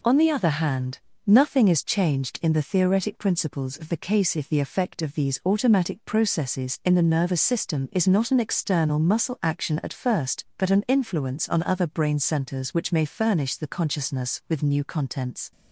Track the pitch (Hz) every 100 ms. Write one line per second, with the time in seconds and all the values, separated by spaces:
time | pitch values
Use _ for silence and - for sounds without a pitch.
0 | 233 277 320 294 170 147 160 131 127 -
1 | - - - 220 294 277 208 170 - -
2 | 175 135 131 - 165 156 143 190 185 190
3 | - - 196 175 151 139 131 - 160 165
4 | - 208 185 165 139 147 139 - 180 -
5 | 151 147 139 131 185 208 254 202 175 -
6 | - 220 220 - 135 - 131 - 180 180
7 | 170 165 175 175 - 240 - 147 135 185
8 | 185 190 233 262 226 - - 180 156 151
9 | 160 220 - 247 165 160 - 147 170 -
10 | 254 202 131 - - - 180 196 - 277
11 | 247 160 131 127 - 165 165 185 165 -
12 | 151 147 - 151 135 135 131 170 - 165
13 | 156 - 220 180 135 - 151 - 156 151
14 | 135 131 123 - _ 151 147 143 143 160
15 | 135 139 127 - - _ _